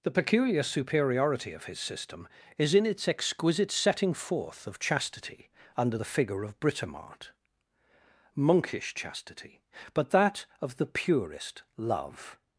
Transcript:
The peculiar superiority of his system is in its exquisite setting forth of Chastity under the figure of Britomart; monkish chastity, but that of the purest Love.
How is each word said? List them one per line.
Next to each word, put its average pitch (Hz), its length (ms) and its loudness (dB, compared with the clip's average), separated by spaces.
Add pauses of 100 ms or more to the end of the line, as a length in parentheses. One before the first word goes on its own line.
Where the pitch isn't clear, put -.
The - 80 0
peculiar 214 520 4
superiority 135 880 0
of 80 120 -14
his 92 140 -10
system - 480 -10 (300)
is 151 160 2
in 208 140 6
its - 200 -2
exquisite 170 640 0
setting 190 460 2
forth - 500 -6
of - 140 -10
Chastity - 720 -4 (280)
under 120 220 2
the 107 80 -4
figure 101 400 0
of 104 160 -12
Britomart; - 720 -4 (1000)
monkish 151 600 2
chastity, - 680 -12 (320)
but 151 200 2
that 202 340 4 (160)
of 131 160 -8
the 151 80 0
purest 90 760 -2 (140)
Love. 98 600 -4 (200)